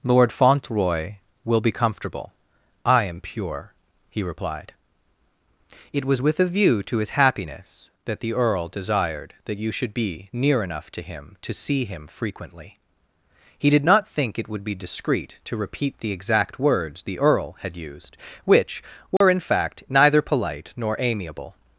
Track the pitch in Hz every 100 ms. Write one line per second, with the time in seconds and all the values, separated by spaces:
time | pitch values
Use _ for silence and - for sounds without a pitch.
0 | 127 127 120 - 131 139 - 107 92 82
1 | 82 104 _ _ 113 113 110 - 117 -
2 | 95 - - _ _ _ _ _ - 127
3 | 98 85 - - 90 71 - _ _ _
4 | _ 110 90 82 92 78 - _ _ _
5 | _ _ _ _ _ _ _ - - 143
6 | 131 127 139 156 185 185 196 110 - 117
7 | 107 - 139 - 85 - - - - _
8 | - 104 113 113 120 95 85 101 95 104
9 | 85 76 71 - - 101 110 - 127 120
10 | 107 82 95 120 139 131 95 78 - -
11 | 82 80 73 95 - 107 - 139 107 85
12 | 76 - 110 - 82 82 78 _ _ _
13 | _ _ _ _ _ _ 143 147 143 208
14 | 202 - 123 107 110 104 101 95 95 -
15 | - 117 73 - - 110 98 - 143 -
16 | 110 95 - 110 98 - 143 107 80 71
17 | - 87 147 117 78 - 95 85 78 73
18 | - - - - - 170 95 - - -
19 | - 185 196 180 - 95 82 - - 135
20 | 147 147 - 135 87 73 - - 110 107
21 | 123 107 82 76 69 - _